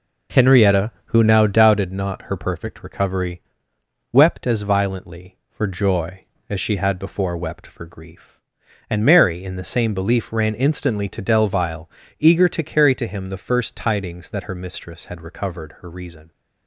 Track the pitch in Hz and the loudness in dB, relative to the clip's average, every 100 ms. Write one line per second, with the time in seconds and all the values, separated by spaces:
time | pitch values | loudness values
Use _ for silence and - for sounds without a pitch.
0 | _ _ _ 135 127 131 104 98 107 _ | _ _ _ 2 6 8 6 4 0 _
1 | _ 113 110 110 107 104 110 104 90 95 | _ 4 6 6 4 6 6 4 0 -4
2 | 98 - - 95 92 87 - - 87 - | -6 -6 -8 -6 -4 -4 -8 -12 -16 -4
3 | 98 92 90 87 _ _ _ _ _ _ | -2 0 -4 -6 _ _ _ _ _ _
4 | _ 127 160 - 127 110 101 101 101 95 | _ 4 4 2 -2 -2 2 0 0 -4
5 | 92 87 92 _ _ _ 104 92 101 90 | -10 -16 -16 _ _ _ -4 0 0 0
6 | 82 95 _ _ _ 101 - 101 98 95 | -2 -10 _ _ _ -6 -4 -2 -2 -2
7 | 95 - 92 85 85 80 - _ 85 - | -6 -4 -4 -2 -6 -8 -18 _ -16 -14
8 | 82 - _ _ _ _ _ _ _ 104 | -18 -20 _ _ _ _ _ _ _ 0
9 | 113 175 101 85 95 92 90 123 113 95 | 4 4 4 -2 -8 -8 -4 -2 -2 -2
10 | 95 120 - 113 107 110 139 151 135 104 | 0 -2 -2 -2 -2 0 -2 0 -2 -2
11 | 101 - 98 110 107 95 85 80 80 _ | -6 -6 0 2 2 0 -2 -6 -14 _
12 | _ _ 156 170 180 - - - 147 127 | _ _ 2 4 2 0 -4 2 2 2
13 | 113 98 95 92 - 123 - - 117 104 | -4 -6 -6 -8 -2 -2 -2 -6 -4 -2
14 | 92 87 - 104 - 90 90 - - 82 | -4 -10 -8 -8 -6 -8 -8 -10 -14 -16
15 | - 85 82 - 98 85 76 - 87 87 | -12 -12 -12 -8 -6 -6 -12 -14 -14 -10
16 | 90 80 78 _ _ _ | -12 -14 -20 _ _ _